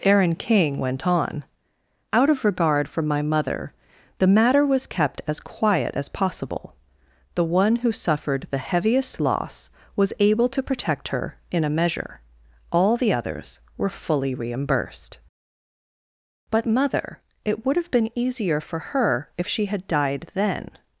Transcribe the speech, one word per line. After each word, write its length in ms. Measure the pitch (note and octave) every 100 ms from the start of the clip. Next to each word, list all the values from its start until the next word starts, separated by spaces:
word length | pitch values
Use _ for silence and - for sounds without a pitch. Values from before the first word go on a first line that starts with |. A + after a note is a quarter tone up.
Aaron 300 | G3 G3+ F3
King 460 | E3 - A3 D#3 C#3
went 260 | C3 C3+
on; 380 | F3+ F3+ C3 D3 - _ _ _ _ _ _
"Out 200 | A3 C#4
of 120 | -
regard 460 | G#3+ F#3 E3 D3 C#3
for 140 | -
my 180 | D3+ D3
mother, 520 | D3 D#3 D3 - - _ _ _ _ _
the 80 |
matter 400 | F#3 G3+ A#3 C#4+
was 220 | C#4+ C4+ -
kept 340 | - C#3+ - -
as 120 | D3+
quiet 540 | - - G#3+ F3 A#2+
as 140 | - C#3+
possible. 680 | - F#3+ - C3 - - _ _ _ _ _ _
The 80 | -
one 340 | E3 F3 G#3 A#3
who 140 | A#3+
suffered 560 | A3 - D3+ - C3+ -
the 80 | C3+
heaviest 600 | - F3 G#3+ B3+ C4 -
loss 500 | C#3+ G#2+ - - - - -
was 180 | - G3 -
able 300 | G#3 G#3+ B3
to 140 | -
protect 460 | C4 - - D3 -
her 280 | C3 - - _
in 120 | E3+
a 60 | D3+
measure. 520 | D3+ E3+ - - - _ _ - _ _
All 260 | E3+ G3 A#3
the 160 | A#3
others 460 | B2 F#2+ D2 - - _ -
were 120 | G3
fully 440 | - - D3 C3+
reimbursed. 840 | B2+ A#2+ A#2+ C#3 C3 - - - - _ _ _ _ _ _ _ _ _ _ _ _ _
But 160 | A3+
mother 540 | A3+ A#3 C#4 B2+ - - _ _
it 220 | G#3+ G#3
would 100 | B3+
have 140 | D#4 E4
been 220 | A#3+ A3
easier 460 | - B3+ A#3+ F#3+ D3+
for 160 | - D#3+ -
her 380 | C4+ G3 B2 -
if 120 | - F3+
she 180 | -
had 220 | G3+ G3 -
died 420 | D#3 C#3+ C#3 E3
then. 340 | F#3 G#3 D#3 - - _ _